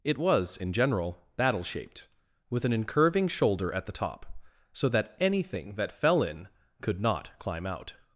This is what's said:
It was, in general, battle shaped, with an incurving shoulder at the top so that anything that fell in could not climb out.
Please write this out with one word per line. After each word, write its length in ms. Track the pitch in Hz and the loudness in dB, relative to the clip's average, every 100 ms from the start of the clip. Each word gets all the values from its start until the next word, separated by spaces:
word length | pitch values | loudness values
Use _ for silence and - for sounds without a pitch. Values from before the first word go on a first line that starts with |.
It 140 | 143 143 | 0 0
was, 400 | 175 131 90 - | 4 4 2 -4
in 160 | 90 | -2
general, 460 | 92 135 107 87 85 _ | 2 2 2 -2 -6 _
battle 280 | - 127 104 | 0 0 0
shaped, 440 | 85 - - - - _ _ _ _ | -4 -8 -10 -16 -20 _ _ _ _
with 140 | 120 | -2
an 80 | 123 | 2
incurving 560 | 113 107 151 160 190 180 | 0 2 4 4 4 0
shoulder 440 | - 123 95 90 | 2 2 2 -2
at 140 | 92 - | -4 -6
the 60 | |
top 500 | - 87 - - - - _ _ | -4 -6 -6 -10 -12 -12 _ _
so 160 | - 135 | -2 0
that 260 | 117 - - | 0 -2 -2
anything 560 | 190 196 - 92 87 | 0 0 -2 -8 -8
that 160 | 101 101 | -6 -6
fell 320 | - 151 175 | 0 2 2
in 260 | 90 78 80 _ _ _ | 0 -6 -16 _ _ _
could 200 | - 95 | -4 0
not 300 | 110 85 - - | 0 -2 -6 -8
climb 280 | - 82 95 | -6 -6 -6
out. 300 | 90 - - _ | -8 -10 -18 _